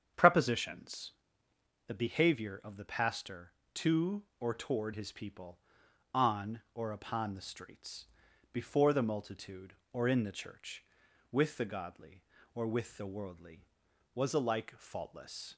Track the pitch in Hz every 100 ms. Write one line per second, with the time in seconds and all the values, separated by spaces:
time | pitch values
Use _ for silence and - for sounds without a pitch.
0 | _ - 175 175 127 117 - 85 - -
1 | - _ _ _ _ _ _ _ - 98
2 | 117 - 170 127 107 98 107 101 98 -
3 | 117 - - 92 87 _ _ - 165 160
4 | 175 202 - _ 120 113 - 123 110 107
5 | 101 - 101 - 90 87 _ _ _ _
6 | _ 131 123 104 101 113 _ 117 113 104
7 | - 113 107 98 - - 90 - - -
8 | - _ _ _ _ 123 - 147 143 143
9 | 113 104 - 101 - 95 95 - _ 123
10 | 120 131 104 - 92 - - - _ _
11 | _ _ _ 127 156 - 107 101 87 -
12 | 80 92 _ - - 123 113 117 107 -
13 | 101 98 98 85 85 82 - _ _ _
14 | _ 120 135 156 120 113 - 117 - 95
15 | 80 78 67 - -